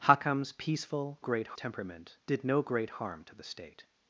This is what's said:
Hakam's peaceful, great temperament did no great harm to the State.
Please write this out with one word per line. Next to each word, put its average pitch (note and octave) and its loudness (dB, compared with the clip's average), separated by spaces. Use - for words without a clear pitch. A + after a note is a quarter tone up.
Hakam's C#3 6
peaceful, C#3+ -4
great A2+ -2
temperament F#2 -8
did C#3 0
no C3+ 4
great A#2 0
harm E2+ -6
to - -20
the - -16
State. - -14